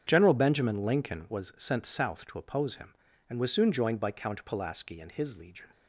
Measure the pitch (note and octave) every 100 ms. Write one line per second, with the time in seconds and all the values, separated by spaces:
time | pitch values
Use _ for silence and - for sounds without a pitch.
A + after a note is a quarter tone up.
0 | - E3 G3+ B2+ C3+ C#3+ A#2+ G#2 G#2 C3+
1 | - E2 E2 G#2 F#2 - - B2 - -
2 | B2 D#2+ - E2 - C#3 D3 - - _
3 | _ _ _ A#2+ B2 - A3+ B2+ A2+ A2+
4 | G#2 - G#2+ G#2 - G#2 F2 D#2+ - E2
5 | E2 - D3 G2 E2+ F2 - _